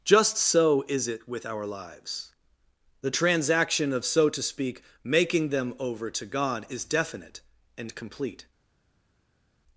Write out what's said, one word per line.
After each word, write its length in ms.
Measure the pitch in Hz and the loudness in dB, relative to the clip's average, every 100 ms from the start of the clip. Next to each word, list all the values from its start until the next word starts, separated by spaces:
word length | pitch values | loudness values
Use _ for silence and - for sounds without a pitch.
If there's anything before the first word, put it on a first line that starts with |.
Just 340 | - 202 208 - | 8 6 6 2
so 460 | - 165 160 139 139 | 4 4 6 4 2
is 200 | 139 117 | -2 -2
it 200 | 113 - | -6 -8
with 180 | 120 | -8
our 200 | 113 107 | -6 -6
lives. 680 | 104 98 87 80 - - - _ _ _ _ _ _ _ | -6 -8 -12 -14 -10 -10 -12 _ _ _ _ _ _ _
The 100 | 135 | -4
transaction 840 | - 175 170 139 165 165 - 147 | 2 4 4 2 2 2 0 0
of, 120 | 127 | -2
so 240 | - 160 151 | 2 4 4
to 120 | - | 2
speak, 400 | - - 131 - - _ | -6 -4 -6 -6 -20 _
making 460 | 117 156 180 175 151 | 0 0 2 0 0
them 260 | 139 127 - | -2 -4 -6
over 300 | 131 110 110 | -6 -6 -8
to 140 | - | -8
God 400 | 107 139 135 117 104 | -6 -4 -2 -4 -8
is 160 | 123 | -10
definite 560 | - 151 156 101 - - _ _ _ - | -2 0 0 -6 -14 -20 _ _ _ -12
and 160 | 113 | -10
complete. 520 | - 110 - 131 85 - _ _ _ _ _ _ _ _ _ _ _ _ | -10 -12 -6 -6 -6 -20 _ _ _ _ _ _ _ _ _ _ _ _